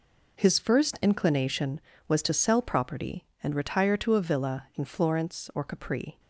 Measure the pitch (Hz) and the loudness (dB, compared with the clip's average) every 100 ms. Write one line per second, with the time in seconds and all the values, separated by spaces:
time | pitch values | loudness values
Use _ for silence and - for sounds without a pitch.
0 | _ _ _ - 190 - - 247 302 - | _ _ _ 2 2 4 2 2 2 0
1 | 196 208 175 143 131 - 139 143 _ - | 0 2 2 0 -2 -2 -4 -4 _ -20
2 | - 156 - 156 - 226 - 135 123 127 | 0 0 2 0 2 2 2 -2 -2 -6
3 | 127 180 _ _ 147 143 139 190 196 202 | -6 -8 _ _ -2 -2 -2 0 2 2
4 | 226 220 165 143 135 131 - - 139 - | 2 0 2 0 0 -4 -8 -8 -8 0
5 | 165 160 165 - - - 143 - - 135 | 0 2 -2 -6 -8 -8 -6 -10 -6 -6
6 | - - | -6 -14